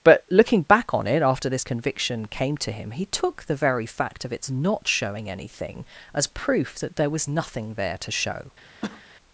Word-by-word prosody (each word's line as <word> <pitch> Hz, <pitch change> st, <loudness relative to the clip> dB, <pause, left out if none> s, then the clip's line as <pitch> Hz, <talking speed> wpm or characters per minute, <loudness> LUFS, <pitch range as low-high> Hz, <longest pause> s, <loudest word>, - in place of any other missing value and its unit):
But 160 Hz, -1 st, +10 dB
looking 220 Hz, 0 st, +7 dB
back 210 Hz, +9 st, +5 dB
on -, -, +1 dB
it 160 Hz, +3 st, +2 dB
after 130 Hz, 0 st, +2 dB
this 130 Hz, 0 st, -1 dB
conviction 115 Hz, -2 st, -3 dB
came 130 Hz, +6 st, -3 dB
to 110 Hz, -, -3 dB
him, 105 Hz, -1 st, -10 dB
he 185 Hz, +11 st, -5 dB
took 360 Hz, -, -2 dB
the 155 Hz, -, -2 dB
very 130 Hz, -5 st, +1 dB
fact 115 Hz, -, -5 dB
of 130 Hz, -, -9 dB
its 125 Hz, -, -6 dB
not 175 Hz, +11 st, -1 dB
showing 105 Hz, 0 st, 0 dB
anything 95 Hz, -, -10 dB, 0.3 s
as -, -, +3 dB
proof -, -, -2 dB
that -, -, -7 dB
there 150 Hz, -2 st, +1 dB
was 155 Hz, -1 st, -2 dB
nothing 130 Hz, -8 st, -5 dB
there -, -, -4 dB
to -, -, -8 dB
show. -, -, -2 dB
135 Hz, 195 wpm, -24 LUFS, 115-160 Hz, 0.3 s, But